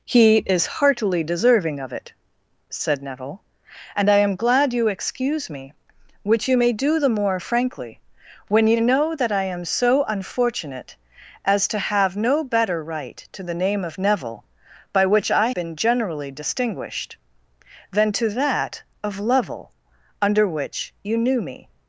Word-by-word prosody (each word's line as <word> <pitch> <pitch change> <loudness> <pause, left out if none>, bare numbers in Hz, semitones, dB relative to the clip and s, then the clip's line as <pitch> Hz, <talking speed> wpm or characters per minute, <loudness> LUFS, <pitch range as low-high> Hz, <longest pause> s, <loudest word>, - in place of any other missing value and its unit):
"He 225 -3 +7
is 185 -5 +2
heartily 220 - +1
deserving 170 - +2
of 130 -2 -8
it," - - -9 0.6
said 145 -2 -2
Neville; 135 +6 -10 0.5
"and 205 0 +2
I 205 0 +6
am 200 -1 +2
glad 250 +6 +3
you 235 -2 +1
excuse 260 - -2
me, 135 -2 -11 0.5
which 220 +1 +1
you 260 -1 +3
may 240 0 +3
do 285 +8 0
the 280 - +3
more 205 -5 0
frankly, 235 - -3 0.5
when 220 +1 +4
you 230 +1 +4
know 280 +7 +2
that 245 -6 -1
I 195 -1 +1
am 180 -2 -5
so 250 - +2
unfortunate 195 - -4 0.5
as 200 +1 +3
to 210 - -3
have 195 -2 +1
no 265 +9 +1
better 225 - 0
right 160 -1 -8 0.2
to 195 - -10
the 170 -2 -6
name 195 +1 0
of 165 -1 -8
Neville, 185 - -1 0.5
by 190 -1 +4
which 205 +1 +2
I 220 +3 +3
been 165 -5 -6
generally 170 - -1
distinguished, 205 - -4 0.7
than 210 +1 +2
to 225 +2 0
that 265 +7 -1 0.2
of 205 -2 -5
Lovel, 245 +5 -1 0.5
under 210 +1 +3
which 155 -6 -5
you 220 +3 -2
knew 245 +2 +1
me." 135 -10 -10
205 Hz, 155 wpm, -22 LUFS, 175-240 Hz, 0.7 s, He